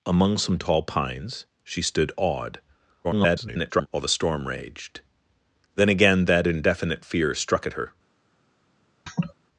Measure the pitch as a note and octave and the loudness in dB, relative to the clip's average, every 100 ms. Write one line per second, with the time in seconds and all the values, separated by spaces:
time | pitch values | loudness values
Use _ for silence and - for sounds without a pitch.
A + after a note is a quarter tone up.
0 | - F2 F#2+ G#2 - F2 - D#2+ D#2 D#2+ | 2 2 4 2 -2 -2 2 0 2 -4
1 | C2 B1+ G#2 - - _ - - E2+ - | -4 -6 -10 -14 -18 _ -10 -6 -4 0
2 | D#2 - F#2 C2 A#1 - _ _ _ _ | -2 0 -2 -2 -8 -14 _ _ _ _
3 | F2 G#2 F2 E2+ G#2+ E2+ - F2+ E2+ D2+ | -4 2 2 0 -4 -6 -2 -2 -2 -6
4 | C2 - F2 D#2 C2 B1+ A1+ - - - | -2 -2 0 -2 -6 -8 -12 -16 -18 -20
5 | _ _ _ _ _ _ _ - G#2 F#2+ | _ _ _ _ _ _ _ 2 2 6
6 | G2+ F#2 F2+ F2 E2+ E2 F2+ F2 F2 D#2+ | 6 6 4 4 2 2 0 0 -4 -6
7 | - F2 D#2 B1 - D#2 - - A#1+ _ | -4 -2 0 -2 -2 -2 -2 -8 -10 _
8 | _ _ _ _ _ _ _ _ _ _ | _ _ _ _ _ _ _ _ _ _
9 | - - - _ _ | -8 -6 -6 _ _